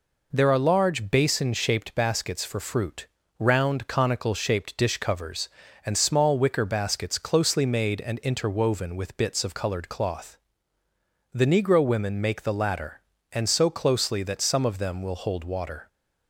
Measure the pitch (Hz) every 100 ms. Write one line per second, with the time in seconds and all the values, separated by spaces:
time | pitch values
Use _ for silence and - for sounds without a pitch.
0 | _ _ _ 131 139 131 143 190 190 143
1 | 104 131 147 - 131 113 - 113 - -
2 | 117 113 - 90 - 104 - 127 90 -
3 | - _ _ _ 110 127 139 139 113 -
4 | 127 123 117 104 - 107 - - 120 -
5 | - 92 82 82 - - - - - 104
6 | - 147 151 135 135 - 98 107 101 -
7 | - - - 160 165 - 131 120 107 104
8 | 117 113 135 127 110 98 113 101 87 90
9 | 95 - 113 - 98 - 107 92 - -
10 | 101 82 - - _ _ _ _ _ _
11 | _ _ _ 120 127 185 196 175 135 113
12 | 101 101 107 110 110 104 104 87 76 -
13 | _ _ _ 117 110 - 165 - 139 127
14 | - 104 98 98 - 135 127 95 98 90
15 | 95 90 - 90 90 92 82 78 - _
16 | _ _